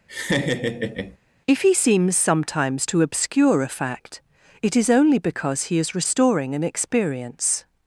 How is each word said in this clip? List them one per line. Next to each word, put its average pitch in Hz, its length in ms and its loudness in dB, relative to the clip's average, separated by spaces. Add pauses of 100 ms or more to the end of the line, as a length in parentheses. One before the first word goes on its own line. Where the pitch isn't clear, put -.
(1500)
If 269 140 2
he 381 140 4
seems 185 440 2
sometimes 151 720 0
to 170 160 0
obscure 196 640 2
a 135 60 -4
fact, - 520 -8 (440)
it 214 120 0
is 233 140 2
only 269 300 6
because 147 460 -4
he 170 120 -2
is 160 160 -2
restoring 175 640 0
an 147 80 -2
experience. 143 1040 -4 (200)